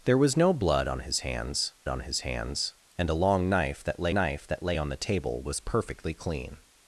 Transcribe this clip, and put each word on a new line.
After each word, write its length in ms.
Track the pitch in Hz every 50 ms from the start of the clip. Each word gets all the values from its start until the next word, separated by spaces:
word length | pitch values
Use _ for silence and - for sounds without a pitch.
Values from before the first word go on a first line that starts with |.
| _
There 120 | - 127
was 180 | 131 143 143 131
no 160 | 156 165 185
blood 360 | 185 139 101 82 73 67 67
on 140 | 67 65 64
his 180 | - - - -
hands 540 | - 67 62 58 57 65 71 - - - - _ _
on 140 | 69 64 65
his 180 | 64 - - -
hands, 540 | - 67 62 58 57 62 69 - - - - _ _ _ _
and 140 | - 87 80
a 40 | 80
long 360 | 80 90 98 101 95 90 92
knife 320 | 98 92 80 67 71 -
that 160 | - - - -
lay 160 | 87 85 85
knife 320 | 101 92 76 69 71 -
that 160 | - - -
lay 160 | - 90 87
on 140 | 80 76 71
the 80 | 69 -
table 440 | - - 104 92 67 62 60 62
was 200 | 65 71 71 -
perfectly 500 | - - - 117 - - 67 - - 82
clean. 460 | 78 - - 92 80 67 62 - - - _ _ _ _ _